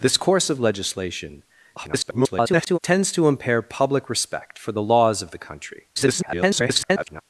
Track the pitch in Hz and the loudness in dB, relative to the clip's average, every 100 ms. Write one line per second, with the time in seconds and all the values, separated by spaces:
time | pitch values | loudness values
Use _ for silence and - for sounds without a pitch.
0 | 127 - - 190 - 135 117 98 92 - | 2 2 2 2 2 0 0 0 -6 -6
1 | 90 - 76 73 _ _ _ - - - | -6 -8 -12 -16 _ _ _ -16 -6 -4
2 | - 117 135 117 117 165 - 175 - 185 | -4 0 0 2 2 2 2 -2 2 2
3 | 190 - 156 135 131 117 107 - 135 139 | 2 2 2 2 0 -2 -2 -2 0 0
4 | - 117 - 76 - - - 107 104 117 | -2 -6 -4 -8 -10 -12 -6 -4 4 6
5 | 113 101 90 - - 73 - - _ - | 6 2 -6 -14 -14 -14 -14 -18 _ 0
6 | - - - 87 90 - 120 - - 190 | 0 0 -4 0 2 2 0 0 -4 -8
7 | - - | -8 -12